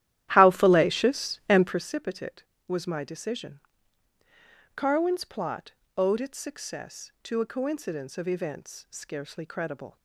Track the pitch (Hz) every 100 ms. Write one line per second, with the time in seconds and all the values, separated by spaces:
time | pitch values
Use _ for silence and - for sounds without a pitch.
0 | _ _ _ 202 190 185 196 175 170 -
1 | 233 - - - - 190 185 180 - 302
2 | 202 - - - _ _ - 180 175 156
3 | 143 160 - 240 143 143 _ _ _ _
4 | _ _ _ _ _ _ _ - 277 294
5 | 349 359 - - 165 120 - _ _ -
6 | 190 220 269 - 294 - - 147 - -
7 | - _ - 226 226 262 269 302 - 156
8 | 131 - 175 180 170 139 - - - -
9 | - 147 143 - 160 - 165 139 120 _